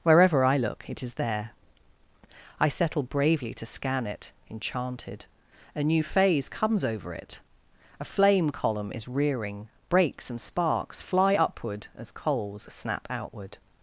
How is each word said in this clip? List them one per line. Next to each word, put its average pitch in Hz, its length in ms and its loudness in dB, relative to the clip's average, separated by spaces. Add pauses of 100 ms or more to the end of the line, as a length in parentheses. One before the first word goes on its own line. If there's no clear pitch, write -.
Wherever 165 400 6
I 131 140 4
look - 300 -2
it 131 160 -6
is 120 100 -6
there. 110 380 -4 (1080)
I 151 100 4
settle 156 340 0
bravely 139 520 0
to 113 120 -8
scan 131 400 -2
it, - 240 -8 (180)
enchanted. 123 760 -8 (500)
A 151 80 -2
new 160 180 2
phase 180 480 2
comes 214 340 0
over 107 300 -6
it. - 260 -12 (600)
A 147 60 -6
flame 196 440 4
column 107 460 -2
is 110 120 -8
rearing; 123 600 -2 (220)
breaks 175 420 2
and 117 100 -2
sparks - 600 0
fly 190 320 2
upward - 560 -2 (100)
as 117 140 -10
coals 104 600 -4
snap - 380 -4
outward. 113 460 -8 (260)